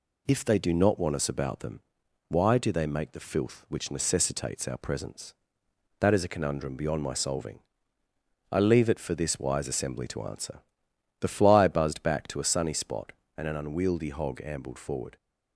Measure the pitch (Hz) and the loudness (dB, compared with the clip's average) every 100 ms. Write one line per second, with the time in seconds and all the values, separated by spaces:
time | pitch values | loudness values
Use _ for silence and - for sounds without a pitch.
0 | _ _ - 135 - 104 90 85 98 - | _ _ -2 0 2 2 2 4 4 4
1 | 82 71 - 64 67 - 62 - _ _ | -2 0 -2 -2 -4 -6 -10 -12 _ _
2 | _ _ _ 82 101 123 120 82 78 73 | _ _ _ 2 4 4 2 0 -2 -2
3 | 78 - - 78 62 - _ 73 - 69 | -6 -12 -4 -4 -4 -10 _ -8 -6 -4
4 | - 90 - - 57 - - 64 - 71 | 0 0 0 -2 -8 -6 -8 -8 -4 -6
5 | - - - _ _ _ _ _ _ _ | -6 -12 -18 _ _ _ _ _ _ _
6 | 101 104 85 90 73 71 69 65 76 78 | 2 2 0 -4 -4 -4 -6 -4 -2 -2
7 | 71 65 69 67 58 - _ _ _ _ | -4 -4 -4 -4 -8 -14 _ _ _ _
8 | _ _ _ _ _ 95 104 120 117 - | _ _ _ _ _ 2 6 6 6 0
9 | - 82 80 - 69 69 67 - 67 62 | -2 -2 -2 -2 -2 -2 -2 -4 -4 -6
10 | 60 58 50 52 - - _ _ _ _ | -8 -8 -10 -10 -12 -14 _ _ _ _
11 | _ _ 92 - 101 104 92 82 78 - | _ _ -6 6 10 10 8 4 0 0
12 | 82 73 - 71 71 87 82 78 - 55 | -2 -2 -4 -4 -2 0 0 -4 -6 -8
13 | - _ _ - 78 76 73 76 92 85 | -10 _ _ -8 -6 -4 -4 -2 0 0
14 | 76 71 73 64 76 71 65 62 - 67 | -4 -4 -6 -6 -10 -10 -10 -12 -8 -8
15 | 55 - _ _ _ | -8 -16 _ _ _